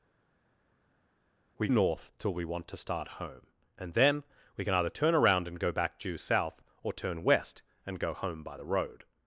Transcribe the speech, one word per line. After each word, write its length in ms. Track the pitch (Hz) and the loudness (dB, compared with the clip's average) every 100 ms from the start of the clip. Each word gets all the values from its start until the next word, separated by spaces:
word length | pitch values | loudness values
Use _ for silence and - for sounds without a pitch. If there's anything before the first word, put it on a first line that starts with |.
| _ _ _ _ _ _ _ _ _ _ _ _ _ _ _ _ | _ _ _ _ _ _ _ _ _ _ _ _ _ _ _ _
We 100 | 107 | 2
north 420 | 120 92 78 - _ | 4 4 2 -8 _
till 140 | 107 | -4
we 120 | 87 | -2
want 220 | 80 85 - | -4 -6 -6
to 80 | 95 | -10
start 300 | - 85 80 | -4 -4 -6
home 400 | - 80 65 _ _ _ - | -8 -8 -8 _ _ _ -12
and 160 | 90 | -4
then 300 | 98 139 147 - _ _ - | 4 4 2 -8 _ _ -6
we 80 | |
can 80 | 101 | 0
either 160 | 92 85 | 2 2
turn 260 | - 156 | 0 2
around 320 | 165 110 92 87 | 6 6 6 0
and 120 | 85 | -2
go 120 | 90 | -2
back 280 | 87 85 _ | 0 -4 _
due 180 | 95 82 | -6 -4
south 440 | - 110 80 - _ _ | 0 0 0 -6 _ _
or 100 | 110 | -8
turn 300 | - 98 85 | -4 -4 -2
west 380 | 101 127 - - _ _ | 2 2 0 -12 _ _
and 140 | - 92 | -10 -4
go 140 | 87 | -4
home 300 | 78 95 80 | -2 -6 -6
by 140 | 76 | -10
the 100 | 69 | -12
road." 400 | 76 95 71 60 - _ | -2 -2 -2 -8 -20 _